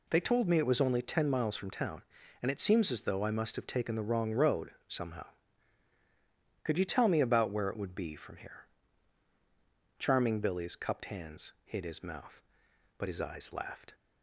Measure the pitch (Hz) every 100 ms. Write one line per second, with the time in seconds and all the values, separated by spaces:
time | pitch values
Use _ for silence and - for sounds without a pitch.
0 | _ 165 - 247 190 170 127 123 131 123
1 | - - 151 131 113 - 98 - 120 80
2 | - - - - 123 143 - 226 208 120
3 | - 95 107 110 110 - - 127 117 110
4 | 104 117 113 110 151 90 82 - _ -
5 | 85 82 - _ _ _ _ _ _ _
6 | _ _ _ _ _ _ - 156 190 -
7 | 226 165 123 117 110 104 98 107 98 90
8 | 85 76 - 92 95 - - _ _ _
9 | _ _ _ _ _ _ _ _ _ _
10 | - 131 123 110 101 90 85 - - 104
11 | - 101 80 78 - _ _ 104 85 78
12 | 87 78 - - _ _ _ _ _ _
13 | - 87 76 80 - - - - - -
14 | _ _